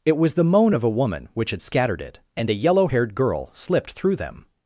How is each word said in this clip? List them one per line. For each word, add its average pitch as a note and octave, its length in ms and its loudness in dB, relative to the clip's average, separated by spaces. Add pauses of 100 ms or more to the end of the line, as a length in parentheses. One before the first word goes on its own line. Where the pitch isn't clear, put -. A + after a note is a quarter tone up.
It D#3 140 2
was D#3+ 160 2
the F3 100 2
moan G3+ 300 4
of A#2+ 100 0
a A#2 60 2
woman G#2 460 -2
which A2+ 160 -2
had G2 100 -6
scattered A#2+ 420 -2
it, - 180 -14 (180)
and A2+ 120 -2
a A2 40 2
yellow E3+ 340 2
haired A#2+ 300 0
girl F2+ 380 -2
slipped - 400 -2
through F#3+ 240 -2
them. - 280 -12 (200)